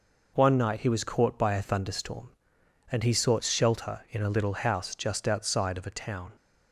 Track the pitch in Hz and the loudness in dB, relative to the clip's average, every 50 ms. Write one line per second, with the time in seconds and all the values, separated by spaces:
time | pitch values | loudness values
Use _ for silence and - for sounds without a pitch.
0 | _ _ _ _ _ _ _ - 135 135 135 127 120 110 107 110 - 127 117 110 | _ _ _ _ _ _ _ 6 6 6 6 4 4 2 0 0 0 2 2 2
1 | - - - - 120 117 - - 113 104 101 98 98 - 104 98 95 104 - - | -2 -4 2 2 2 2 2 0 0 0 2 -2 0 -2 -2 -2 -2 -4 -6 -8
2 | - - - - 120 - _ _ _ _ _ _ _ _ _ _ _ - - 117 | -8 -8 -10 -10 -12 -16 _ _ _ _ _ _ _ _ _ _ _ -6 -4 0
3 | 110 120 113 - - 131 113 110 - - - - 131 117 113 - - - 104 - | 2 2 2 2 2 2 2 2 0 -2 0 2 2 2 2 0 -4 -10 -10 -10
4 | - _ - 107 104 101 104 110 104 101 98 - - 120 104 92 - - - - | -12 _ -6 -4 -2 0 0 0 0 0 -2 -2 0 0 0 0 -4 -8 -10 -6
5 | - 110 101 - - 117 104 101 - - - 113 98 92 92 92 90 98 - - | -6 -4 -4 -2 -2 -2 -2 -2 -2 -2 -2 0 0 0 -2 -4 -8 -10 -12 -10
6 | - - 104 90 87 98 - _ _ _ _ _ _ _ | -8 -8 -8 -8 -10 -12 -16 _ _ _ _ _ _ _